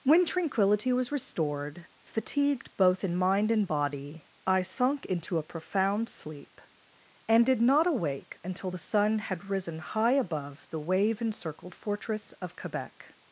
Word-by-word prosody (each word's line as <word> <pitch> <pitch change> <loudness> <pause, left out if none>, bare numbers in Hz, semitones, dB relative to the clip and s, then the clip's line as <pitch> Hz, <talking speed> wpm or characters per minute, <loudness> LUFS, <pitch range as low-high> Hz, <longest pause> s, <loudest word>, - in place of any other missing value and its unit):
When 325 +6 +7
tranquillity 245 - +2
was 250 +2 0
restored, 155 - -2 0.2
fatigued 285 +4 0
both 185 0 +4
in 175 -2 0
mind 195 +4 +3
and 215 -4 +2
body, 145 +1 -3 0.2
I 190 0 +4
sunk 250 +9 0
into 175 -1 -2
a 160 - +2
profound 195 +7 -1
sleep, 150 -2 -11 0.7
and 225 +1 +7
did 260 -1 +3
not 275 +7 +5
awake 170 - -1
until 185 +1 -4
the 180 0 -4
sun 210 +4 +2
had 195 -2 -5
risen 180 -5 -2
high 220 - +1
above 155 - -2
the 160 - -4
wave 195 +8 +1
encircled 180 -6 -4
fortress 210 0 -4
of 180 -3 -7
Quebec. - - -8
195 Hz, 150 wpm, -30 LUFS, 165-230 Hz, 0.7 s, When